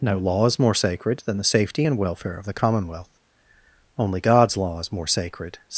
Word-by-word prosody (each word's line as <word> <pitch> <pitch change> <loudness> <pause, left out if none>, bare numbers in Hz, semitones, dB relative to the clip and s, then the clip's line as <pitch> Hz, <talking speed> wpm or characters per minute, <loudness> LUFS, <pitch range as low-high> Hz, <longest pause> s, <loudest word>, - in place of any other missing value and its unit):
No 100 -6 +1
law 95 +4 +1
is 120 - +1
more 120 -5 +3
sacred 105 +4 -1
than 110 -3 -3
the 100 - -5
safety 105 +8 +2
and 150 -4 +1
welfare 90 -1 -5
of 100 - -16
the 100 - -7
commonwealth. 95 -7 -2 0.9
"Only 95 -2 -2
God's 115 +1 +5
law 90 -4 -4
is 85 +1 -8
more 85 - -7
sacred. 85 0 -3
100 Hz, 195 wpm, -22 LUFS, 90-115 Hz, 0.9 s, God's